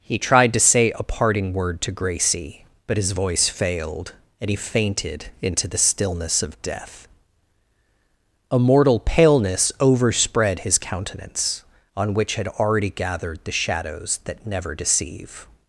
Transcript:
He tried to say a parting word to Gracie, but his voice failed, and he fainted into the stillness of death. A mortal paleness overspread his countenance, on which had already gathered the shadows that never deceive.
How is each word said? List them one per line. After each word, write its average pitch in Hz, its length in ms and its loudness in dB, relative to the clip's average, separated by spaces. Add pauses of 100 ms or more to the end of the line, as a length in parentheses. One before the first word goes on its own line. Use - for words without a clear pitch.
He 120 140 -4
tried 127 360 6
to 123 60 0
say 117 360 6
a - 80 -8
parting 104 520 0
word 90 280 -4
to 98 100 -6
Gracie, 87 720 -4 (220)
but 107 120 0
his 95 140 0
voice 92 360 0
failed, 82 640 -4 (260)
and 104 100 -4
he 101 60 0
fainted 101 720 -2 (140)
into 95 260 -2
the - 100 -6
stillness 85 640 -2
of - 200 -8
death. - 460 -10 (1400)
A 135 60 2
mortal 127 420 6
paleness 135 800 4
overspread 117 800 2
his - 200 0
countenance, - 840 -8 (320)
on 101 180 0
which 104 220 0
had 98 120 -4
already 104 420 0
gathered 90 540 -6
the - 80 -8
shadows 82 720 -4
that - 220 -10
never 90 280 -6
deceive. 87 720 -6 (220)